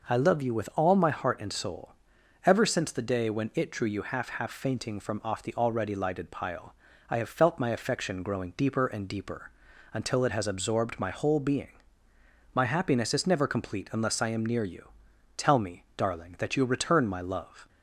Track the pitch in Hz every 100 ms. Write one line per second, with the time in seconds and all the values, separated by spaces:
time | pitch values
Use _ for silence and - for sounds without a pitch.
0 | - 123 156 160 131 113 - - 160 196
1 | 165 123 131 - 101 - 101 82 - -
2 | _ _ _ _ - 196 214 180 151 -
3 | 117 123 113 107 110 - 151 - 113 104
4 | - 131 120 - 113 - 135 127 - 104
5 | - 107 113 107 - 113 117 113 107 98
6 | 92 92 85 - 92 82 - _ - -
7 | - 120 110 - 165 - 120 110 - 123
8 | - 92 92 98 90 - 139 131 127 107
9 | 95 101 - 80 - _ - - - 110
10 | - 131 127 107 104 95 104 113 113 -
11 | 95 - 147 151 135 139 - - _ _
12 | _ _ - _ - 123 123 156 185 127
13 | 110 143 190 170 139 120 - 101 - 110
14 | 110 - 113 113 110 120 101 85 - -
15 | - _ _ - - 139 95 87 _ -
16 | 101 85 85 90 107 - 127 127 - 165
17 | 113 90 90 92 - - - _